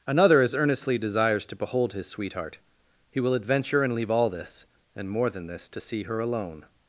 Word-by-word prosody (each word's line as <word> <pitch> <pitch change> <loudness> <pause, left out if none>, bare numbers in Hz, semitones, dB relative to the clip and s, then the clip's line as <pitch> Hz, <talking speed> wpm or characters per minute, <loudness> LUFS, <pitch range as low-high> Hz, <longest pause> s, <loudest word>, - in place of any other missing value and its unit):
Another 165 +2 +7
as 125 -2 +2
earnestly 135 -3 +1
desires 110 -1 +1
to - - -12
behold 125 -5 -1
his 95 -2 -8
sweetheart 100 -3 -8 0.5
he - - -3
will 125 0 +1
adventure 135 +4 +1
and 125 -3 0
leave 115 -1 -3
all 115 +1 +3
this, 90 -4 -11 0.3
and 95 -1 -8
more 120 +4 0
than 95 -6 -11
this 85 0 -11
to - - -10
see 105 -3 -6
her 110 0 -5
alone. 105 -10 -5
115 Hz, 200 wpm, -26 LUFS, 100-130 Hz, 0.5 s, Another